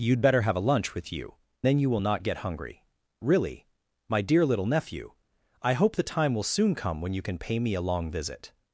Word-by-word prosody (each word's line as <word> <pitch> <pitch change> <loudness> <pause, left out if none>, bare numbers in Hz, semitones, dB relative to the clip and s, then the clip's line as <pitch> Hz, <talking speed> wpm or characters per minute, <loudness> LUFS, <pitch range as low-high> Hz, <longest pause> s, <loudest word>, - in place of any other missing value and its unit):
"You'd 125 +1 +3
better 130 0 +6
have 110 -2 +1
a - - 0
lunch 120 +1 +1
with - - -8
you, - - -8 0.3
Then 140 +2 +5
you 135 -2 +2
will 115 -4 +1
not 105 -1 -1
get - - -2
hungry. - - -8 0.4
Really, - - +1 0.4
my 110 - +2
dear 160 +11 +4
little 115 -10 +1
nephew, 155 +6 -2 0.5
I 125 - +3
hope 210 +12 +3
the 180 - +2
time 155 -6 0
will 105 - -1
soon 205 - +2
come 80 - -5
when 90 +3 -4
you 95 - -4
can 90 -3 -6
pay 115 +6 -3
me 120 -2 -1
a 95 - -2
long 90 -2 -3
visit. - - -7
115 Hz, 225 wpm, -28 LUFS, 95-140 Hz, 0.5 s, better